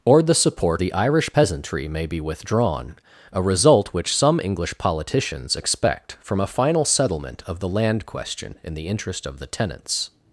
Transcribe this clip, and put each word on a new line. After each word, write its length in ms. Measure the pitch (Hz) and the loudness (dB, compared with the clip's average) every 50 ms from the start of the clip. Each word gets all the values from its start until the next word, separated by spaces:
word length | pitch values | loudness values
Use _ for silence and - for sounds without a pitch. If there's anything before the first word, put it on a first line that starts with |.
| _ | _
Or 200 | 123 131 160 160 | 8 8 8 8
the 100 | 160 160 | 6 4
support 480 | - - 160 - - - 85 82 90 | 4 4 2 0 2 0 0 2 2
the 140 | 92 - | 0 -2
Irish 400 | - 92 107 135 151 160 - - | 0 0 0 2 2 2 0 2
peasantry 580 | - 147 151 - 80 71 - - - 73 69 | 4 4 4 4 2 -6 -6 -6 -6 -6 -6
may 180 | 76 78 80 82 | -4 -4 -4 -4
be 140 | 80 85 82 | -4 -4 -4
withdrawn 760 | 76 78 76 - - - 107 113 120 98 76 62 60 64 - - _ _ - - - - - | -4 -6 -8 -8 -6 -2 0 2 2 2 0 -4 -6 -10 -14 -18 _ _ -20 -20 -20 -6 -4
a 80 | 92 | 0
result 460 | 90 95 95 90 - 156 147 107 101 | 2 2 2 6 6 8 8 6 4
which 280 | - - 90 - - - | 0 -4 -4 -4 -2 0
some 240 | - 139 147 165 170 | 2 4 4 4 2
English 380 | - 95 98 85 85 - - | 0 -2 -2 -2 -4 -6 -6
politicians 760 | _ - 95 82 78 76 - - - - - 73 69 62 - - | _ -2 0 0 0 -4 -2 -2 -2 -2 -2 -8 -10 -6 -6 -6
expect 600 | - - - - - - - - - _ - - - | -4 -4 -6 -2 0 0 0 0 -2 _ -18 -20 -18
from 180 | _ - 104 95 | _ -4 -2 -2
a 60 | 98 | -2
final 400 | - - - 127 147 165 160 143 | 0 0 0 2 2 2 2 2
settlement 560 | - - - 135 117 85 76 69 64 58 - - | 2 2 2 2 0 0 -4 -6 -10 -12 -12 -10
of 120 | - 87 87 | -10 -8 -4
the 80 | 98 | -4
land 380 | 90 90 107 113 110 110 110 - | -2 0 0 2 2 0 -2 -4
question 500 | - - 64 - - - - - - - - | -6 -10 -10 -8 -8 -10 -10 -10 -12 -14 -12
in 140 | - 90 80 | -10 -8 -8
the 120 | 78 78 | -6 -4
interest 380 | 87 107 107 - 95 90 - - | -4 -4 -4 -4 -6 -8 -6 -8
of 140 | 69 67 67 | -10 -10 -10
the 80 | 67 | -12
tenants. 640 | - - - 113 90 62 - _ - - - - - _ _ _ _ | -12 -4 -4 -4 -4 -4 -10 _ -6 -6 -6 -6 -8 _ _ _ _